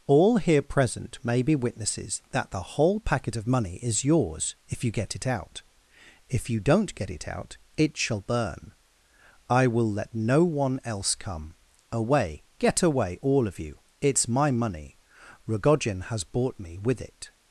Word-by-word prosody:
All 180 +12 +7
here 155 -7 +4
present 120 -7 -1
may 120 +1 +1
be 155 +5 +3
witnesses 115 -6 -3
that - - -2
the - - -6
whole 175 +9 +2
packet 135 - -2
of 115 -3 -6
money 120 -8 0
is 120 +1 +1
yours 140 - +2
if - - -8
you - - 0
get - - -4
it - - -6
out. - - -4 0.7
If - - -4
you 115 -2 0
don't 190 - +3
get 100 -3 -7
it - - -11
out, - - -10 0.2
it 155 0 +2
shall 110 -5 0
burn. 120 +1 -4 0.8
I 130 +1 +6
will 115 -2 +2
let 105 +3 -6
no 125 +8 +4
one 140 -6 0
else 100 -5 0
come; 80 +1 -10 0.4
away, 115 - 0
get 230 -4 +3
away, 130 - +1
all 135 -3 +3
of 95 - -11
you, 75 -3 -12 0.2
it's 140 -2 +4
my 140 +6 +3
money! 105 - -3 0.5
Rogojin 110 -3 +2
has 115 -3 -4
bought 125 +7 -3
me 85 -4 -14
with 115 +4 -1
it. - - -14
120 Hz, 170 wpm, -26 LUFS, 105-140 Hz, 0.8 s, All